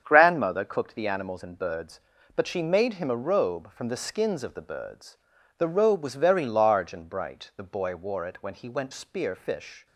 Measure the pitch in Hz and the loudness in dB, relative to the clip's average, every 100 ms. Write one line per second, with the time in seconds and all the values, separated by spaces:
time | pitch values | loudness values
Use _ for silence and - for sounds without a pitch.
0 | - 151 170 170 98 90 104 - 113 - | 8 10 10 6 -2 -2 -4 -4 -4 -6
1 | 104 98 95 92 90 90 92 82 82 - | -4 -4 -6 -10 -12 -6 -6 -6 -8 -18
2 | _ _ _ - 160 185 160 190 247 190 | _ _ _ -6 -4 -4 0 2 2 -2
3 | 147 120 139 196 104 87 82 - 120 123 | -4 -4 0 0 0 -4 -12 -10 -6 -6
4 | - - 220 170 110 - 78 73 52 50 | -6 -2 -2 -2 -6 -10 -10 -10 -10 -14
5 | - _ _ _ _ _ 165 180 220 196 | -20 _ _ _ _ _ -2 2 2 2
6 | 147 135 170 190 131 110 107 101 85 90 | -4 2 4 4 2 4 6 4 0 -12
7 | 82 98 80 67 - - 92 104 92 90 | -10 -8 -8 -10 -18 -16 -10 -4 -4 -4
8 | 95 95 87 - 98 95 120 135 131 - | -6 -6 -6 -8 -12 -12 -8 -8 -8 -12
9 | - 196 127 92 - - - - _ | -12 -6 -6 -4 -6 -6 -8 -20 _